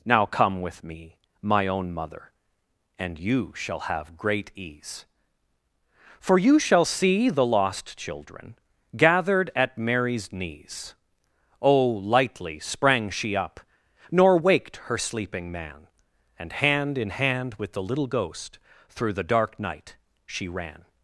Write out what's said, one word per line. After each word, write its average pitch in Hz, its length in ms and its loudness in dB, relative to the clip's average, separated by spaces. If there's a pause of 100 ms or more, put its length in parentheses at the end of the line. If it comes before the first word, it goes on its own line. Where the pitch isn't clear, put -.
Now 113 200 4
come 98 360 0
with 90 220 -8
me, 80 340 -14 (260)
my 104 240 2
own 95 260 -2
mother, 80 360 -10 (680)
And 85 220 -8
you 104 340 -2
shall - 380 -8
have 80 260 -6
great 104 380 -4
ease. 80 500 -14 (1120)
For 190 180 4
you 262 220 6
shall 180 260 4
see 196 440 0
the 139 160 2
lost 98 540 0
children - 580 -12 (380)
Gathered 175 600 4
at 127 220 0
Mary's 120 560 -2
knees." 85 600 -10 (680)
Oh, 139 240 6
lightly 104 720 0
sprang 117 540 2
she 104 240 -4
up 95 240 -4 (500)
Nor 185 300 6
waked 165 400 0 (100)
her 117 80 -2
sleeping 92 560 -6
man, 78 360 -12 (500)
And 82 160 -12
hand 143 420 0
in 110 140 -4
hand 127 460 -4
with 104 180 -8
the 98 80 -4
little 127 260 -2
ghost 104 500 -6 (300)
Through 113 240 -4
the 90 180 -6
dark 113 300 0
night 87 380 -10 (280)
she - 220 -8
ran. 85 380 -10 (180)